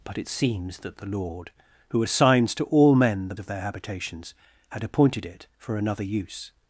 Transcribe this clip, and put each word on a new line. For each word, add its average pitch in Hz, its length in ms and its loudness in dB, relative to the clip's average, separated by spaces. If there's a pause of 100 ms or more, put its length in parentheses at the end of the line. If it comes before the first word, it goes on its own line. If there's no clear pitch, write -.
But - 140 -10
it 82 100 -8
seems 95 520 -4
that 90 180 -14
the - 80 -14
Lord, 90 460 -8 (380)
Who 113 140 0
assigns 123 520 4
to - 100 -4
all 147 300 8
men 107 320 2
the 95 100 -10
of 104 80 -12
their 98 160 -8
habitations, 95 720 -10 (360)
had 110 140 -8
appointed 127 400 2
it 87 220 -16 (120)
for - 180 -6
another 104 280 -2
use. 98 480 -8 (180)